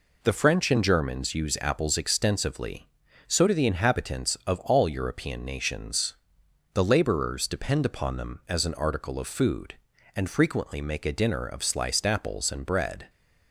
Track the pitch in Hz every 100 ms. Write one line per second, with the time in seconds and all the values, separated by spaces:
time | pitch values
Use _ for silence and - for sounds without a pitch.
0 | _ _ 117 - 147 175 - 123 95 87
1 | 69 64 67 80 76 - 73 71 78 82
2 | - - 110 101 76 - 58 50 _ _
3 | _ - - - 185 170 123 87 117 -
4 | - 65 - - - 90 - 135 92 65
5 | 64 - - 62 62 65 - 55 53 -
6 | - - _ _ _ _ _ - 95 143
7 | 160 80 62 65 - 76 - 143 123 -
8 | 69 64 60 60 - 85 82 76 76 73
9 | - 65 65 - 127 57 50 - _ _
10 | - - 92 - 165 113 - 73 73 76
11 | - 71 113 69 60 - - 71 62 -
12 | 101 107 - 52 - 69 67 92 57 -
13 | - _ _ _ _